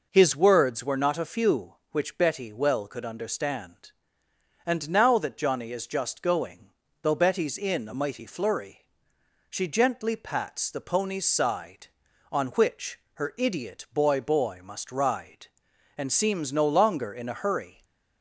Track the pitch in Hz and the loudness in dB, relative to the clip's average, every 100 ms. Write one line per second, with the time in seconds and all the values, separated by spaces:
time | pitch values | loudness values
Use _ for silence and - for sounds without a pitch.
0 | _ 190 180 139 196 185 131 117 127 135 | _ 6 6 8 6 8 4 0 -4 0
1 | 143 151 160 - 226 135 87 _ _ 151 | 0 0 -6 0 2 2 -2 _ _ -4
2 | 143 - 170 151 117 107 143 123 101 123 | -4 0 0 0 -12 -2 0 0 -4 -8
3 | 117 113 113 - 147 131 90 - - _ | -8 -8 -8 -4 -4 -4 -10 -18 -20 _
4 | _ _ _ _ _ _ - 170 143 190 | _ _ _ _ _ _ -4 -4 0 4
5 | 247 233 151 - 143 127 117 120 - 143 | 4 4 0 -2 -2 -2 -6 -10 -4 -4
6 | 123 - 175 175 107 82 - _ _ _ | -4 -4 0 0 -2 -10 -20 _ _ _
7 | 151 147 175 180 151 - 196 165 107 127 | -2 4 2 2 -4 -4 -4 -4 -4 -4
8 | 143 - 117 - 202 170 98 - _ _ | -6 -6 -14 -4 -2 -2 -6 -18 _ _
9 | _ _ _ _ _ - 180 202 254 240 | _ _ _ _ _ -6 -2 2 2 2
10 | 220 220 - 139 104 - - 135 - 180 | -4 -4 -4 -4 -4 -8 -8 -8 -2 -2
11 | 196 190 - - 127 101 87 92 - _ | 0 -4 -2 0 0 -2 -10 -20 -20 _
12 | _ _ _ 143 135 - 208 - - - | _ _ _ -4 -2 2 2 0 -14 -14
13 | _ - 147 - 247 180 110 - - 151 | _ -8 -8 -2 -2 -2 -8 -14 -6 0
14 | 147 139 120 151 117 87 92 101 - 127 | 2 2 2 0 0 -4 -14 -14 -8 0
15 | 135 104 85 - - _ _ _ _ - | 0 0 -8 -20 -20 _ _ _ _ -8
16 | 139 - 214 190 139 147 151 156 214 165 | -4 0 0 -2 -2 0 2 4 4 0
17 | 104 110 120 110 202 175 90 - _ _ | -6 -8 -10 -6 -4 -4 -6 -20 _ _
18 | _ _ | _ _